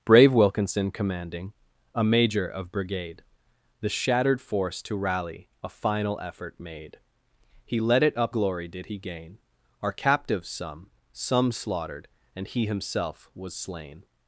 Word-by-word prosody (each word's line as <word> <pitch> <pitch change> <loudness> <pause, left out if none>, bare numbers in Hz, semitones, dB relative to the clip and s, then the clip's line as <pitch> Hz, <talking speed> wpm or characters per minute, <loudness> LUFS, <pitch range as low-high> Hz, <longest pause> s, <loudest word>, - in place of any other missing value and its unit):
Brave 125 +4 +11
Wilkinson 100 -3 +3
commanding, 90 -2 -5 0.4
A 115 - +1
major 110 -3 +4
of 95 -1 -9
brigade, 95 -4 -5 0.6
The 105 - -1
shattered 130 +3 +2
force 95 -6 -3
to 105 - -5
rally 90 -4 -3 0.2
A - - -6
final 105 -1 -2
effort - - -10
made. 80 -3 -13 0.7
He 115 - -1
led 120 +3 +4
it 150 -5 +4
up 120 0 0
glory 95 -7 -2
did 90 +1 -11
he 105 -2 -7
gain 90 0 -11 0.4
Our - - -2
captives - - +1
some; - - -9 0.2
some 125 - +1
slaughtered, 110 - -5 0.3
And 95 - -6
he 120 -3 -1
himself 100 -2 -4
was 95 -1 -10
slain. 80 -4 -10
100 Hz, 145 wpm, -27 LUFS, 90-115 Hz, 0.7 s, Brave